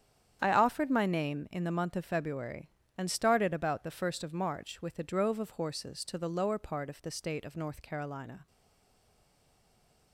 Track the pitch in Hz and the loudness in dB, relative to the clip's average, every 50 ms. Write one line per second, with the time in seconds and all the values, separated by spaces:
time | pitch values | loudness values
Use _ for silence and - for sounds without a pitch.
0 | _ _ _ _ _ _ _ _ - 196 185 - 226 247 - - 302 262 262 226 | _ _ _ _ _ _ _ _ 2 6 8 8 6 6 6 0 0 2 4 4
1 | 208 190 175 165 151 143 147 147 147 - - 180 175 170 170 175 175 175 - 185 | 4 4 4 2 2 0 -2 -4 -6 -6 -4 -2 -2 0 2 0 0 0 -2 -4
2 | 165 - 175 165 151 156 143 135 120 120 - - - _ _ _ _ _ _ - | -2 0 -2 0 0 0 -4 -4 -4 -6 -8 -10 -12 _ _ _ _ _ _ -4
3 | 185 180 - - - 226 233 226 208 180 165 160 165 156 147 - - 165 - - | -2 -2 0 2 6 6 6 6 6 2 2 2 2 0 0 0 -4 -10 -4 -2
4 | 180 180 165 - - 151 160 175 190 175 147 - - - - - - 170 - - | -2 -2 0 -2 -6 -4 -2 -2 0 0 -2 -4 -8 -12 -12 -8 -8 -6 -6 -6
5 | 160 - 180 190 202 220 220 214 220 196 - - 165 156 147 - - 139 143 - | -6 -2 2 2 4 4 2 0 -4 -6 -4 -4 -2 -2 -2 -6 -8 -8 -10 -10
6 | - - - 170 170 165 170 180 190 208 214 208 - - 160 147 143 139 143 - | -8 -6 -4 -4 -2 -2 0 2 2 2 0 -2 -2 -4 -4 -4 -4 -6 -8 -8
7 | - 165 - - - 165 156 151 - 143 - 165 156 151 143 - - - 156 147 | -8 -8 -8 -4 -4 -4 -4 -4 -6 -6 -6 -4 -4 -4 -6 -8 -10 -8 -6 -6
8 | 147 143 143 135 131 120 127 - 143 _ _ _ _ _ _ _ _ _ _ _ | -4 -6 -6 -8 -8 -10 -12 -16 -18 _ _ _ _ _ _ _ _ _ _ _
9 | _ _ _ _ _ _ _ _ _ _ _ _ _ _ _ _ _ _ _ _ | _ _ _ _ _ _ _ _ _ _ _ _ _ _ _ _ _ _ _ _
10 | _ _ | _ _